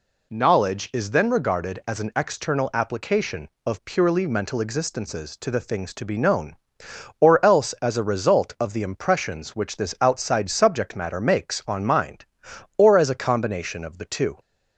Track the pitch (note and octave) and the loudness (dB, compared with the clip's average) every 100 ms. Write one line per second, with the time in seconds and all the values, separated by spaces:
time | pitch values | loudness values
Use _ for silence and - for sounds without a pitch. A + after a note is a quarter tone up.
0 | _ _ _ A2 C3+ E3+ G2 G2 - B2 | _ _ _ 0 4 4 4 -2 -4 -6
1 | G#2 C3+ A3+ A#3+ A#2 F2+ F2 F2+ - A2 | 0 0 2 0 0 -2 -2 -8 -8 -6
2 | G#2+ C3 D3+ - - C#3 C3+ A#2 A2+ A#2 | -4 -4 -4 -6 -2 -2 0 -2 -2 -4
3 | - G#3 - F2 D2 _ - G#2+ - - | -2 -2 -2 -10 -12 _ -6 -6 -4 0
4 | F3 F3 F#3 A2 G2 B2 A2 C3 E3 - | 2 2 0 -2 -2 -4 -4 -4 -6 -8
5 | G2+ E2 D#2 - - A#2+ - G#2 F#2 - | -8 -8 -10 -10 -4 -4 -4 -6 -6 -10
6 | G#2+ G#2+ D#3 B2+ D#2 - _ _ - - | -6 0 0 0 -4 -16 _ _ -20 -18
7 | - _ D#3 E3 G3+ F3 - - A#2+ A#2 | -20 _ 6 8 6 4 2 -4 -2 0
8 | G#2 G2 A#2+ F3+ F2 - A#2 G#2+ G2 G2 | -2 0 4 2 2 -6 -4 -4 -6 -4
9 | - F#3 - D#2+ D#2 - G2+ - G2 - | 0 0 -2 -10 -10 -6 -6 -4 -8 2
10 | B2+ C3 - A#2 G2 - A3 C#3+ F#2+ G2+ | 2 2 -2 -2 -2 2 2 2 -6 -6
11 | E2+ F2 A#2+ E3 - - - G2 G2+ D3 | -6 -2 0 0 -2 -10 -6 -4 0 0
12 | E2+ - - _ - - - - G#3+ G3 | -2 -12 -20 _ -20 -20 -8 6 6 8
13 | C#3 C3 - A#2+ A2 F#2 E2+ F2 D#2+ F2 | 4 0 0 0 0 -4 -6 -10 -12 -12
14 | - - - - _ _ _ | -12 -4 -4 -4 _ _ _